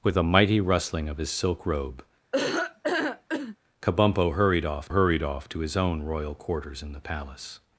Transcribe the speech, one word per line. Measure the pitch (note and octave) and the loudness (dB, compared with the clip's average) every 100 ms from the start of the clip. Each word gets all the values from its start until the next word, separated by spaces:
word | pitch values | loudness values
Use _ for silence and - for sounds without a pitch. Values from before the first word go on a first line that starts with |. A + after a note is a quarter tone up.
With | G#2 F2+ | 4 4
a | |
mighty | E2 F#2 G2+ G#2+ | 6 6 6 4
rustling | F#2 F2+ - E2+ D2+ | 4 0 0 -4 -4
of | D2+ | -4
his | D2+ | -4
silk | - F#2+ F2 | -2 -2 -2
robe, | F#2 D2 C2+ C2 _ _ _ C4+ C4+ - F4+ _ D4+ E4+ C#4 - _ C4+ B3+ G3+ _ _ | -2 -2 -4 -12 _ _ _ -4 -2 -2 -4 _ -4 -2 -2 -6 _ -8 -8 -12 _ _
Kabumpo | - E2+ G#2 G2 F2 | -2 4 4 4 0
hurried | D#2 G2 F2+ | 2 2 2
off | D#2 D2 D2+ | 0 -6 -2
hurried | F#2+ F#2 D#2+ | 2 4 2
off | D2 C#2+ - | 0 -6 -8
to | D#2+ | -6
his | D#2 | -2
own | F#2+ F#2 D#2+ | 0 0 -2
royal | D2+ D#2+ D2+ | -4 -4 -6
quarters | D2+ - D#2+ D2 C#2+ | -8 -4 -4 -6 -12
in | D2+ | -12
the | C#2+ | -12
palace. | - D#2 C#2 C2+ - - _ | -8 -8 -8 -14 -16 -18 _